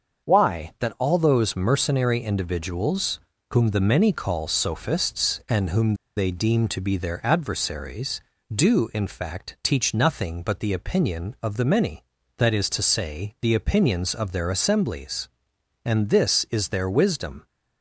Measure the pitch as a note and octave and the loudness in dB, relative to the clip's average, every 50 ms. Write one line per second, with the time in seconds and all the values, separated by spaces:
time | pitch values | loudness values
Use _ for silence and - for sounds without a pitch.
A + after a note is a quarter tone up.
0 | _ _ _ _ _ - F3 G#3 F#3+ A#2 F2 E2 D#2+ E2 _ _ - A#2 - _ | _ _ _ _ _ 4 4 4 6 4 0 -4 -8 -12 _ _ -4 -4 -2 _
1 | B2+ C#3+ E3 F3 D#3+ D3+ C3+ A#2+ A2+ - - F#2+ F#2 G#2+ C3+ C3+ - - C#3 C3 | 0 0 2 4 4 4 4 4 2 2 0 0 2 2 2 2 2 0 0 2
2 | B2+ B2 A#2+ A#2+ A2 A2 G2+ F#2+ F#2 F2 F2+ E2+ D#2+ F2+ F2 F2 G2 C3+ F#3 G3 | 2 2 0 0 0 -2 -2 -2 0 -2 -2 -4 -4 -4 -4 -2 -2 -2 -2 -2
3 | F#3+ - - - _ _ _ _ _ _ - B2 A#2 A2 G2 G2+ F#2+ G2+ A#2 D#3+ | -4 -4 -6 -8 _ _ _ _ _ _ 2 2 2 4 2 2 4 4 4 4
4 | G#3+ A3 E3+ - - G2+ F2+ D#2+ D#2+ - - - - F#2 D#2+ - - G#2+ C#3+ F3+ | 4 2 2 0 -2 -2 -2 -2 -2 -2 -2 -2 -2 -2 -4 -4 -4 -4 -2 -2
5 | - - - - - - - - - - A#2+ G#2 G2 E2 E2+ A2+ A2+ A2 G#2+ - | -2 -4 -4 -4 -4 -4 -4 -6 -4 -2 0 0 0 2 2 2 2 2 0 -2
6 | _ _ _ G#2 G2 F#2 F2+ F2 A2 A2 A#2 A#2 A2+ G#2 - - F#2+ G2 G2 F2+ | _ _ _ -2 -2 -2 0 0 0 2 2 2 2 0 -2 -4 -2 -2 -2 -2
7 | F2 E2+ E2+ - - A2+ D3+ F3 D3 A#2 F2 - - - D#2 D2 C#2 C2+ C2 G2+ | -2 -4 -6 -4 0 0 0 0 0 -4 -4 -4 -4 -6 -6 -8 -8 -10 -8 -8
8 | C3+ - - - _ _ _ _ _ _ A2 G#2 C#3+ G#3+ A#3+ F3 A2+ A2 - A2 | -8 -8 -8 -10 _ _ _ _ _ _ 0 2 2 4 4 2 0 0 -2 -2
9 | G2+ - - - F2 D#2+ D#2+ - - - - _ - - C#3+ B2+ - - - A2 | -2 -2 -4 -8 -8 -8 -8 -10 -12 -14 -18 _ -2 0 0 0 0 -2 0 2
10 | C3 D#3+ - - G2 E2 E2+ F2 F2 - G2+ - - G#2 F#2+ F2 _ - - F#3+ | 0 0 0 -2 -6 -6 -6 -6 -4 -4 -4 -2 -2 -2 -2 -2 _ -2 0 0
11 | E3 G#2 E2 E2+ E2+ G2+ B2 _ - A2 G#2 A2 B2 C3 F#3 A#3 F#3 F#2 D2+ - | 2 0 0 -2 -6 -8 -8 _ -6 -4 -2 0 0 2 2 2 2 -2 -4 -10
12 | _ _ _ _ _ _ _ - A#2+ A#2 A2 G#2 G2 - - - G#2+ - - A#2 | _ _ _ _ _ _ _ 0 0 2 2 2 0 -2 -2 -2 -2 0 0 -2
13 | F#2 D2+ D2 D#2 G2+ G#2 _ _ - A#2 A2+ G#2+ - - - G#3 G3+ C3 F#2+ F2 | -2 -4 -6 -6 -8 -8 _ _ 0 2 2 2 2 2 2 4 4 4 2 0
14 | F2+ - - - A2 F#2+ F2+ F2+ E2+ F2 F#2 - - - G#3 A3 F#3+ B2+ E2 C#2+ | -2 -4 -4 -4 -6 -4 -2 -2 -2 -2 -2 0 2 2 2 2 2 0 -2 -6
15 | C2+ - - - - _ _ _ _ _ _ _ _ _ _ _ _ A#2+ A2+ A2 | -8 -10 -10 -10 -10 _ _ _ _ _ _ _ _ _ _ _ _ 0 2 2
16 | G#2+ G#2 F3+ G#3 C#3+ F#2 - - - _ - A2 G2 - - F#2+ F#2 F#2 F#2+ C3 | 2 4 4 4 4 2 0 -2 -2 _ -2 -4 -2 -2 -2 -2 -2 0 2 2
17 | F3+ G3+ E3 - - D2+ C2+ - - _ _ _ _ _ _ _ | 2 2 0 -4 -6 -10 -10 -12 -18 _ _ _ _ _ _ _